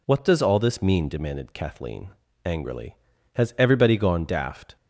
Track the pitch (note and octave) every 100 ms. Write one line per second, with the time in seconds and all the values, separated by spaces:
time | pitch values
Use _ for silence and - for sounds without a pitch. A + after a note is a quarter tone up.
0 | - C#3 - E3 A2 G#2 A#2 - F#2+ F#2
1 | D2+ D2+ D2+ C#2 B1+ - D2+ - B1+ G#1
2 | F#2+ _ _ _ F2+ E2 B1+ A#1+ A#1 _
3 | _ _ _ - A#2+ - B2+ C3 A#2+ A2
4 | G2+ E2+ D#2+ E2+ C2+ - - _